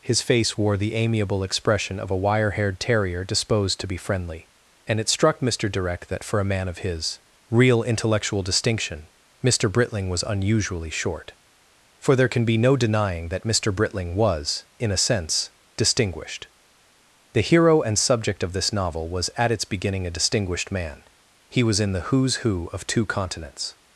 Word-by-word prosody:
His 120 Hz, -5 st, +2 dB
face 115 Hz, -2 st, +2 dB
wore 105 Hz, -1 st, +1 dB
the 105 Hz, +3 st, -3 dB
amiable 110 Hz, -4 st, 0 dB
expression 95 Hz, 0 st, 0 dB
of 110 Hz, -, -8 dB
a 95 Hz, -, -1 dB
wire 105 Hz, +2 st, +1 dB
haired 100 Hz, -2 st, -2 dB
terrier 95 Hz, -6 st, 0 dB
disposed 100 Hz, -1 st, 0 dB
to 95 Hz, -, -6 dB
be 95 Hz, -2 st, -6 dB
friendly, 85 Hz, -4 st, -6 dB, 0.4 s
and 115 Hz, -1 st, 0 dB
it 110 Hz, -, -4 dB
struck 155 Hz, -3 st, +3 dB
Mister 115 Hz, -2 st, 0 dB
Direck 90 Hz, -3 st, -4 dB
that -, -, -7 dB
for -, -, -1 dB
a 100 Hz, -, -1 dB
man 95 Hz, -1 st, -2 dB
of 90 Hz, -1 st, -8 dB
his 85 Hz, -4 st, -4 dB, 0.3 s
real 120 Hz, 0 st, +6 dB
intellectual 110 Hz, -3 st, 0 dB
distinction 95 Hz, -3 st, 0 dB, 0.4 s
Mister 120 Hz, -2 st, +4 dB
Britling 105 Hz, -3 st, 0 dB
was 90 Hz, -1 st, -1 dB
unusually 100 Hz, -5 st, -2 dB
short. -, -, -5 dB, 0.7 s
For 145 Hz, -, +4 dB
there 130 Hz, -1 st, +4 dB
can 120 Hz, -2 st, 0 dB
be 115 Hz, 0 st, +2 dB
no 130 Hz, +4 st, +5 dB
denying 105 Hz, -9 st, 0 dB
that 95 Hz, +2 st, -6 dB
Mister 110 Hz, 0 st, +2 dB
Britling 95 Hz, -4 st, -3 dB
was, 90 Hz, -9 st, 0 dB
in 120 Hz, -, -1 dB
a 95 Hz, -, -2 dB
sense, 90 Hz, -, +2 dB, 0.3 s
distinguished. 85 Hz, -6 st, 0 dB, 0.9 s
The -, -, +3 dB
hero 165 Hz, -2 st, +6 dB
and 110 Hz, -2 st, -2 dB
subject 110 Hz, -7 st, +2 dB
of 90 Hz, -2 st, -4 dB
this 95 Hz, +2 st, 0 dB
novel 85 Hz, -5 st, -3 dB
was 90 Hz, 0 st, -2 dB
at 120 Hz, 0 st, +2 dB
its 115 Hz, -, -1 dB
beginning 95 Hz, -3 st, -4 dB
a 85 Hz, 0 st, -7 dB
distinguished 90 Hz, +1 st, 0 dB
man. 85 Hz, -7 st, -7 dB, 0.4 s
He 130 Hz, -, +1 dB
was 110 Hz, -3 st, +3 dB
in 105 Hz, -2 st, 0 dB
the 90 Hz, -3 st, -5 dB
Who's 130 Hz, -2 st, +2 dB
Who 95 Hz, -7 st, -3 dB
of 100 Hz, -, -9 dB
two 115 Hz, -2 st, +1 dB
continents. 85 Hz, -8 st, -6 dB
100 Hz, 180 wpm, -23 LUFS, 90-115 Hz, 0.9 s, real